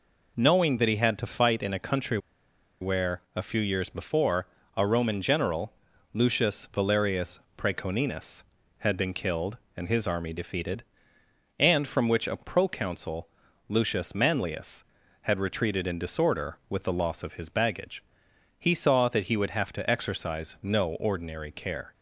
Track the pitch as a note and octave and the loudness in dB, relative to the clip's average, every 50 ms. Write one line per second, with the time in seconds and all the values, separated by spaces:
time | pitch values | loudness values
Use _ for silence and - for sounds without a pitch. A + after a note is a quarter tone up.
0 | _ _ _ _ _ _ _ A#2 A#2 C#3+ F3 F#3 F3 D#3 C3 G#2+ A#2 A2+ G#2+ G#2 | _ _ _ _ _ _ _ 4 4 6 6 6 4 2 4 4 2 2 4 4
1 | A#2 A2+ G#2+ - - - - - A#2+ A#2+ A2+ A2+ - G2 G2 F#2 - - C#3 C3+ | 2 2 2 0 -6 -8 2 2 4 4 4 0 -2 -4 -4 -4 -2 -2 -2 -2
2 | - - B2 G#2 _ _ _ _ _ _ _ _ _ _ _ _ F#2 F#2+ F#2+ F#2 | 0 -2 -2 -4 _ _ _ _ _ _ _ _ _ _ _ _ -2 0 0 0
3 | F#2 F2+ F2 - _ _ _ - G2 - - A2 G#2+ G2 F#2+ F#2+ F2+ - - F2 | 0 0 -2 -4 _ _ _ -8 -6 -2 -2 0 0 0 0 -2 -2 -4 -6 -10
4 | - - - D#3 D3+ G#2+ F2 F2+ F2+ _ _ _ _ _ _ - G2+ G2+ A2+ A#2+ | -6 -2 0 2 2 4 2 0 -2 _ _ _ _ _ _ 0 2 2 4 2
5 | B2 A2+ G#2 G2 F#2 - C#3 D#3+ C#3 F#2+ D#2+ D#2+ G2 A2+ _ _ _ _ _ _ | 2 0 -2 -2 0 0 2 2 2 0 0 -2 -4 -8 _ _ _ _ _ _
6 | _ _ - G#2 B2 A#2+ - - A#2+ G#2 - - - - - G#2 G2 G2 G#2 G#2 | _ _ 0 2 2 2 2 2 0 0 0 -4 -12 -4 -2 0 2 4 4 2
7 | G#2 G2+ F#2+ F2+ F2+ - - - _ _ _ - - G#2 F#2 - - F#2+ F#2 A2+ | 2 2 0 -2 -2 -4 -8 -16 _ _ _ -2 -2 -2 -2 -2 -4 -2 -2 0
8 | C#3+ B2+ E2 D2+ - - - - - _ _ _ _ _ _ _ - G#2+ G2 F#2 | -2 -2 -4 -6 -8 -10 -10 -12 -12 _ _ _ _ _ _ _ 0 0 2 2
9 | G2 F#2 F#2 - - F#2+ F2 E2 E2 G2 A#2 - _ _ _ - F2+ - A#2 A#2 | -2 -2 -2 -2 -2 -2 0 0 -2 -4 -4 -8 _ _ _ -8 -2 0 0 0
10 | G2+ - F2 F2 E2+ E2 E2 E2+ E2+ - - F2 E2+ F#2 F2+ - - _ _ _ | 2 0 -2 -2 -2 -4 -6 -6 -6 -4 -4 -4 -4 -4 -6 -6 -8 _ _ _
11 | _ _ _ _ _ _ _ _ _ _ _ - C3 E3+ F3 C#3+ D3 - - C3+ | _ _ _ _ _ _ _ _ _ _ _ 4 4 4 6 4 0 0 0 2
12 | A#2+ A2+ A#2 A2+ - - G2 - - - - F3 F#3+ F#3 - - G#2+ F#2 E2+ - | 4 4 2 2 2 -2 -6 -6 -8 0 2 2 2 2 -2 -4 -4 -4 -4 -6
13 | - F2+ D#2+ E2 - _ _ _ _ _ _ _ _ - G2+ A2+ A2+ - - G2 | -6 -6 -6 -6 -8 _ _ _ _ _ _ _ _ 0 2 2 2 2 0 -2
14 | F2 - - G2 A#2 D3+ E3+ C3+ F#2+ E2 D#2+ - - - - - - _ _ _ | -4 -4 0 0 2 2 2 0 -2 -4 -4 -6 -8 -10 -10 -10 -14 _ _ _
15 | _ _ _ _ _ - G#2 F#2+ G2 F#2 - - A#2+ G#2+ F#2+ F#2+ F2 F2+ E2+ E2+ | _ _ _ _ _ -2 0 0 0 -4 -2 -2 -2 0 0 0 -2 -2 -2 -2
16 | F2 - - - E3 E3+ B2 E2 D2 C#2+ - _ _ _ G2 F#2+ - F#2 F2+ F2 | -4 -4 0 0 2 2 2 0 -4 -6 -8 _ _ _ -4 -2 -2 0 0 0
17 | F2 E2 D#2+ - - D#2+ - - E2 D#2+ _ G#2+ A2+ A#2 F2+ - - - - - | 0 0 -2 -4 -8 -10 -8 -10 -12 -4 _ 0 0 0 -2 -6 -12 -12 -14 -16
18 | _ _ _ _ _ _ _ _ _ _ _ _ - E3+ F3 - - D3 C3+ B2+ | _ _ _ _ _ _ _ _ _ _ _ _ 0 0 2 4 4 6 6 6
19 | B2 A#2+ - A2+ F#2 - A#2 G#2 G2+ F#2 - A2 G2 - - G2+ - - A#2+ - | 4 4 2 0 0 0 0 0 0 0 0 -4 -4 -4 -4 -4 0 0 0 0
20 | - - - - - E2+ D#2+ D#2+ E2 - - - - G2 G#2+ G#2+ F#2+ E2 D#2+ - | 0 -4 -4 -4 -4 -4 -4 -4 -6 -8 -12 -8 -4 0 0 2 0 0 -2 -2
21 | - G#2+ G2 F2 E2+ D#2+ D#2+ D#2+ D2+ D2+ - - - G2 E2 C2+ - - _ _ | -2 -2 -2 -2 -4 -8 -8 -8 -10 -10 -12 -8 -6 -6 -6 -6 -8 -12 _ _